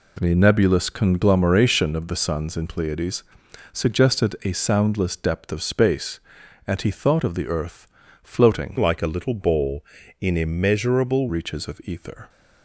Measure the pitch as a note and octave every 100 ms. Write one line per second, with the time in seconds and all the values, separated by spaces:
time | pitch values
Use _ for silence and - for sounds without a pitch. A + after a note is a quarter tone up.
0 | _ - F2 F2 G2+ G#2+ F#2+ F2+ - -
1 | G2+ F2+ G#2 F#2+ F2 F#2 A#2+ - E2 D#2+
2 | E2 F2 - D2+ D#2 E2 E2 - D#2 D2+
3 | F2 - _ _ _ - - - B2 A2
4 | C3 - G#2+ - G2 F2+ - G#2 G#2+ G#2+
5 | F2+ - F2+ E2 - D#2 - - A2 C#2+
6 | - - _ - - _ - F#2+ G#2+ -
7 | C3+ D#3+ A2+ F2 C2+ E2 D#2 - _ _
8 | _ _ _ - A#2 - D2 - E2+ E2+
9 | D#2+ E2+ C3 A2 F2 D#2 C#2 C#2+ _ -
10 | - _ F#2+ E2+ D#2+ E2+ G2 G#2 A#2+ B2+
11 | B2+ C3 B2+ E2 - D2 - - - E2+
12 | - - - _ _ _